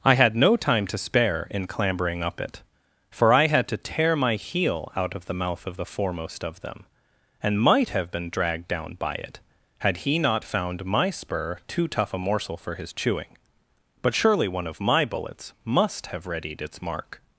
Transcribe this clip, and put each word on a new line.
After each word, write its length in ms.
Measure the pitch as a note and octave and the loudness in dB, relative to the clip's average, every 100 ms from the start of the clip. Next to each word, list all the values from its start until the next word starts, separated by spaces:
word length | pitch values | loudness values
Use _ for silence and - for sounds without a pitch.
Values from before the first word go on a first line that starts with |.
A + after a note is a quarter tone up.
I 120 | B2+ | 6
had 200 | B2+ A#2+ | 6 6
no 220 | A2 D#3+ A#3 | 6 4 4
time 300 | - A#2 G2+ | 2 2 2
to 100 | G2+ | -4
spare 480 | - A#2 A2+ E2 E2+ | 0 2 2 0 -4
in 160 | G2 F#2 | -4 -4
clambering 560 | - G2+ F2+ F2 F2 | 0 0 0 -2 -2
up 180 | F2 - | -4 -4
it, 220 | - - - _ _ _ _ | -10 -10 -20 _ _ _ _
for 200 | - A2+ | 4 6
I 140 | B2+ D#3 | 6 6
had 200 | D3 A#2 | 2 2
to 100 | G#2+ | -4
tear 380 | - - D#3+ | -4 0 2
my 200 | D#3+ B2 | 2 2
heel 560 | G#2+ - F3 E3 E2+ - | 0 -4 -2 0 -2 -4
out 200 | - F#2 | -4 -2
of 100 | F#2 | -4
the 80 | - | -6
mouth 340 | F2+ F2+ F2 - | -4 -2 -4 -6
of 100 | F2+ | -6
the 80 | |
foremost 580 | F2+ - G2 E2+ E2 - | -8 -2 -2 -2 -8 -6
of 180 | E2+ - | -8 -8
them, 240 | - - - _ _ _ _ _ | -12 -14 -20 _ _ _ _ _
and 180 | G#2 G#2 | -2 4
might 280 | B2+ B3 B3+ | 6 6 4
have 200 | G2+ F2 | -2 -2
been 220 | F2 F2 | -6 -4
dragged 360 | F#2+ F2 E2 F2 | -2 0 -2 -4
down 280 | E2+ D#2+ E2+ | -4 -4 -6
by 160 | D#2 | -6
it 260 | - - - _ _ _ _ | -6 -10 -16 _ _ _ _
had 180 | G2+ F2+ | 0 0
he 220 | C#3 D#3+ | -2 2
not 260 | C#3+ A2 | 2 0
found 400 | - G2+ F2+ F2+ | -2 -4 -2 -4
my 260 | F#2 G#2+ F#3 | 0 0 0
spur 480 | - - E2 D#2 F2+ - | -4 -6 -4 -4 -8 -6
too 220 | - E3 | -2 0
tough 240 | - G2+ | 0 -2
a 60 | F#2+ | -2
morsel 400 | F#2 G#2 - E2+ | 0 0 -2 -8
for 160 | - | -6
his 180 | E2+ E2 | -8 -8
chewing. 460 | - B2 F2 - - _ _ _ _ _ _ | -2 0 0 -6 -18 _ _ _ _ _ _
But 120 | B2+ | 0
surely 340 | - A3 G3+ G#2 | 4 4 4 2
one 200 | F2+ E2+ | -2 -6
of 100 | D#2+ | -2
my 280 | G2+ D3 C3 | 2 2 2
bullets 480 | E2 E2 - - _ | -4 -6 -12 -18 _
must 440 | - C#3 G#3 - - | 0 2 2 -2 -8
have 180 | F2 F2+ | -8 -6
readied 340 | E2 D#2 D2 | -6 -6 -8
its 220 | D2+ - | -10 -6
mark. 400 | F2 D2+ - - _ | -6 -6 -8 -20 _